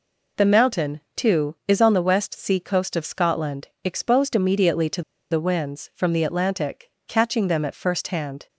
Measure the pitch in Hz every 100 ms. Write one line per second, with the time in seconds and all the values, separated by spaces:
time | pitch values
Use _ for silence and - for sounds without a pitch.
0 | _ _ _ - 202 208 247 - 147 151
1 | _ - 226 170 147 - - 196 226 196
2 | 175 190 - - - 185 - 190 185 170
3 | - - 170 - 151 139 - _ 185 -
4 | - 247 277 208 185 196 180 160 160 -
5 | - _ _ 160 170 180 143 143 - _
6 | 175 165 160 175 185 190 143 - _ _
7 | - 226 233 240 190 160 151 - 185 175
8 | - 175 147 139 -